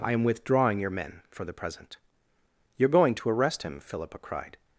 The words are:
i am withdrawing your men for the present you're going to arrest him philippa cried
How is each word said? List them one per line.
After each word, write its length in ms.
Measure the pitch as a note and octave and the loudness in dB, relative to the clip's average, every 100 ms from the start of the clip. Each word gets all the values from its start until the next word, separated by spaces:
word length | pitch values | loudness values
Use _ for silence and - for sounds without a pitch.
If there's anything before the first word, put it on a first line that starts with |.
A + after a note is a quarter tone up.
i 120 | - | 0
am 100 | A#2 | 2
withdrawing 560 | A#2 A2 - C3 B2+ G2+ | 2 0 2 4 4 2
your 100 | G2 | -4
men 320 | F#2 D2+ F#2 _ | -4 -8 -12 _
for 160 | - | -12
the 80 | F2 | -12
present 460 | - F2 - - - _ _ _ _ _ _ _ - | -8 -10 -10 -18 -20 _ _ _ _ _ _ _ 0
you're 100 | C3 | 4
going 260 | E3+ D#3 A#2 | 6 4 2
to 140 | A#2 | -2
arrest 340 | A2+ C#3 - | 0 0 -2
him 160 | E2+ C#2+ | -10 -12
philippa 380 | - D#2+ E2 - | -10 -10 -10 -12
cried 380 | - D2+ - - _ | -10 -10 -10 -20 _